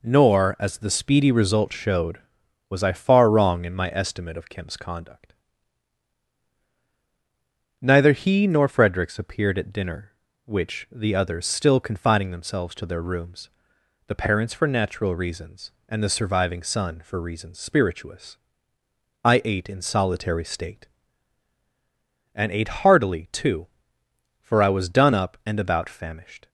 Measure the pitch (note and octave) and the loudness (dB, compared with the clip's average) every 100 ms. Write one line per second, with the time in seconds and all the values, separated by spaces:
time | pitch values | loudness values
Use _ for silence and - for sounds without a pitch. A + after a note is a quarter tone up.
0 | A#2 C#3 C3 G2 F#2+ - G#2 - G#2 - | 4 6 6 6 2 -2 -6 -4 -6 -6
1 | - C#3+ C#3+ A#2 G2 G#2+ G#2+ - - F#2 | 0 2 4 4 2 2 0 -4 -2 -2
2 | E2 - _ _ _ _ _ F#2 G2 F2+ | -2 -8 _ _ _ _ _ -4 -4 -2
3 | - B2+ A2+ A2 F#2+ F2 E2+ F#2 F#2 F#2+ | 4 6 8 6 4 0 -6 -6 -4 -4
4 | F#2+ - E2+ E2 - - E2+ - - E2+ | -6 -8 -10 -12 -12 -16 -14 -14 -10 -12
5 | E2 - _ _ _ _ _ _ _ _ | -12 -20 _ _ _ _ _ _ _ _
6 | _ _ _ _ _ _ _ _ _ _ | _ _ _ _ _ _ _ _ _ _
7 | _ _ _ _ _ _ _ _ B2 C#3 | _ _ _ _ _ _ _ _ 4 6
8 | C#3+ C3+ F#3+ G3 G3+ D#3 C#3 - G#2+ F2+ | 6 4 0 2 2 2 2 4 4 2
9 | E2+ - - - G#2 F#2+ - G#2 F2+ E2 | -6 -8 -12 -2 -2 -2 -6 -6 -6 -8
10 | G2+ _ _ _ - G2+ E2 - - B2+ | -14 _ _ _ -6 -4 -4 -10 -16 -6
11 | A2 F#2+ F2 E2+ - - D3 C3 - G#2+ | -2 -2 -2 -4 -6 0 2 2 -2 -4
12 | A#2 G#2+ F#2+ F2 - G2 F2 - F2 E2+ | 0 0 0 -8 -8 -8 -8 -10 -8 -6
13 | E2+ F2+ F2 F2 - _ _ _ _ _ | -4 -6 -8 -16 -20 _ _ _ _ _
14 | _ G#2+ - G#2 A2+ - D3+ B2 G#2 - | _ -6 0 0 -2 -2 -2 0 -2 -4
15 | G2+ F2 F2 E2+ D#2 - - _ _ A2 | -4 -2 -6 -8 -16 -20 -20 _ _ -4
16 | G#2 - G2+ F#2+ F2+ F2 - A2+ F2+ E2 | -2 -2 -2 0 -2 -4 -6 -4 -4 -8
17 | - F2+ E2+ E2 E2+ - - D3+ G#2 - | -10 -8 -8 -10 -16 -16 -2 0 0 -2
18 | - - - - _ _ _ _ _ _ | -18 -18 -20 -20 _ _ _ _ _ _
19 | _ _ A#2 B2 A2+ G2 - G2 - A2 | _ _ 2 2 0 -6 -8 -12 -4 -2
20 | F#2+ F2 - E2+ D#2+ - E2+ - - _ | 0 -2 -4 -4 -6 -10 -12 -14 -20 _
21 | _ _ _ _ _ _ _ _ _ _ | _ _ _ _ _ _ _ _ _ _
22 | _ _ _ - G#2 G2+ G#2+ - F#3+ F#3 | _ _ _ -6 -4 0 -2 2 6 6
23 | G2 E2+ E2 - D3 E2 - _ _ _ | 4 -4 -8 -4 -2 -2 -8 _ _ _
24 | _ _ _ _ _ G#2+ G2+ F#2+ F2+ C3 | _ _ _ _ _ 4 4 2 0 4
25 | C#3+ G#2+ F#2 _ A2 G#2+ F#2 E2+ - - | 4 4 -2 _ -6 -4 -2 -2 -4 -12
26 | D#2+ D#2+ - - _ | -14 -14 -18 -20 _